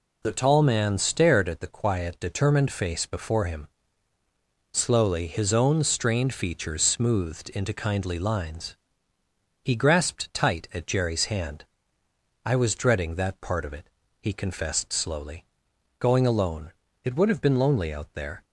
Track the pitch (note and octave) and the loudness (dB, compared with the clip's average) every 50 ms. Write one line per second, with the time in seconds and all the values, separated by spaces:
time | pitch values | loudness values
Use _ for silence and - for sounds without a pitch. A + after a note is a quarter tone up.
0 | _ _ _ _ _ A2+ - - B2+ C3+ C#3+ D3+ D3+ C#3 A#2 G#2+ G#2+ G#2 G2+ F#2+ | _ _ _ _ _ -6 -4 0 2 4 4 6 6 4 4 4 2 0 0 0
1 | - - - - D#3+ E3+ C#3 G#2 F#2 F2+ D#2+ - - - - - - G#2 F#2+ F2+ | -2 -2 0 2 4 6 6 4 2 0 -4 -6 -10 -14 -10 -4 -2 -2 -2 -2
2 | E2+ E2+ E2+ _ - F2 - - C#3 C#3+ D3 C#3+ C#3 - - - G2+ F2 E2 - | -4 -6 -6 _ -8 -6 -2 0 2 4 4 4 2 0 -2 -4 -4 -4 -4 -6
3 | - - - - - - A2+ A2 G2 F2 E2 D#2 D2+ - _ _ _ _ _ _ | -6 -6 -8 -10 -4 -2 0 0 0 -2 -4 -8 -12 -16 _ _ _ _ _ _
4 | _ _ _ _ _ _ _ _ _ _ _ _ _ _ - - - - A#2+ A#2 | _ _ _ _ _ _ _ _ _ _ _ _ _ _ -6 -4 0 4 4 4
5 | A2 G2+ F2 E2 F2 E2 - - G#2+ F#2+ A2 A2+ B2+ C#3 D#3 D#3+ D3 - - - | 4 4 2 0 -2 -4 -2 -2 0 2 2 4 4 4 4 2 2 0 -2 0
6 | - A#2 A2+ A#2+ C3 C3+ - - - F2+ D#2+ - - E2 D#2 D#2 - - - - | 0 0 2 2 0 -2 -2 -2 -4 -4 -4 -6 -6 -8 -2 0 0 0 2 2
7 | A#2 A#2+ A#2 G2+ F2 D#2+ D2+ - - - - G#2 G2 G#2 G#2 - - G#2+ G2+ G2+ | 2 2 2 2 0 -2 -8 -12 -14 -8 -6 -4 -4 -4 -4 -4 -2 -2 0 0
8 | F#2+ F#2 F2 E2 F2+ G#2+ A2+ G#2+ E2+ D#2+ D#2+ E2 - - - _ _ _ _ _ | -2 -2 -4 -2 -2 -2 -2 -2 -4 -6 -8 -10 -12 -14 -14 _ _ _ _ _
9 | _ _ _ _ _ _ _ _ _ _ _ _ _ - B2 A2+ C3+ C#3+ E3 F3+ | _ _ _ _ _ _ _ _ _ _ _ _ _ -2 -2 2 4 4 6 4
10 | - - - - - - - - - B2+ F2+ E2+ - - - F2 E2 - - G2 | 4 0 -6 -8 -12 -10 -4 0 0 0 0 -2 -8 -8 -10 -8 -6 -2 -2 0
11 | F2+ E2 E2 E2 - - A2+ G2 E2+ D2 D2+ D#2 - _ _ _ _ _ _ _ | 0 0 -2 -2 -2 -2 -2 -4 -4 -6 -8 -12 -18 _ _ _ _ _ _ _
12 | _ _ _ _ _ _ _ _ _ G#2+ B2+ B2+ B2 A2 - - - B2+ A#2 G2 | _ _ _ _ _ _ _ _ _ -2 0 2 2 0 -2 0 2 2 2 2
13 | F2 D#2+ E2 F2 F#2 F#2+ - _ - - F#2 E2+ D#2 C#2+ C#2+ D#2+ - _ _ _ | 0 -4 -2 -2 -2 -4 -4 _ -6 -4 -4 -4 -4 -6 -10 -12 -14 _ _ _
14 | _ _ _ _ - G#2+ F#2+ - - F#2+ - - - D#2 - - - _ - - | _ _ _ _ -6 -6 -4 -2 -6 -6 -4 -4 -6 -4 -4 -4 -4 _ -6 -4
15 | - - D#2+ D2 D2 D2 D#2 E2 _ _ _ _ _ _ _ _ _ _ _ _ | -4 -4 -6 -6 -8 -10 -12 -14 _ _ _ _ _ _ _ _ _ _ _ _
16 | - B2 B2 C3 B2+ B2 A#2 G#2+ F#2+ F2 D#2+ D#2 D#2+ D#2+ _ _ _ _ _ _ | 2 2 4 4 4 4 2 2 0 0 -2 -6 -10 -14 _ _ _ _ _ _
17 | _ B2+ A#2+ D3 F#3+ A3 G#3 C#3+ - C#3+ C3+ B2 C3 C#3+ C#3+ G#2+ E2+ D#2 D2+ D2 | _ -4 0 2 2 2 2 2 2 2 4 4 4 4 2 2 0 -2 -4 -6
18 | D2+ - _ D2+ D2 C#2+ D#2 - _ _ | -10 -10 _ -8 -8 -8 -10 -12 _ _